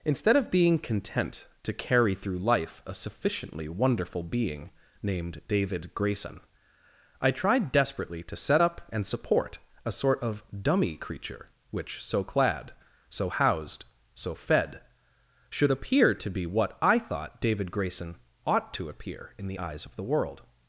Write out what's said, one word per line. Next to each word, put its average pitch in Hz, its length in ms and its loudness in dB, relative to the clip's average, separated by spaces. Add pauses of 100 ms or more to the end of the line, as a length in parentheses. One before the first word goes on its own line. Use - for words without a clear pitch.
Instead 156 320 2
of 247 160 2
being 170 280 6
content - 680 -2 (160)
to 107 100 -2
carry 117 420 2
through 92 240 -4
life 95 480 0
a 92 80 -8
sufficiently - 720 -4
wonderful 90 540 0
being 85 480 -4 (320)
named 87 440 -2
David 95 460 0
Grayson - 480 -2 (800)
I 131 100 2
tried 185 420 2
desperately 90 520 0
to - 120 -8
set 156 280 4
up 170 200 2 (120)
and 104 120 0
support - 520 0 (260)
a 113 80 -2
sort 135 300 2
of 107 220 -4 (180)
dummy 135 340 2
creature - 540 -10 (220)
which, - 320 -6
so 101 200 0
clad, 87 480 0 (380)
so 95 180 -2
housed, 85 580 0 (280)
so 85 200 -4
fed, 87 480 0 (680)
should 143 220 2
appear 220 440 4
to - 160 -4
be 90 140 -2
what 95 380 0
I 214 160 4
thought 78 420 -6
David 101 300 0
Grayson 87 480 -4 (260)
ought 208 300 0
to 78 160 -6
appear - 480 -12
in 98 80 -6
the 95 140 -6
eyes 80 280 -6
of - 100 -14
the 95 80 -6
world. 107 380 -2 (260)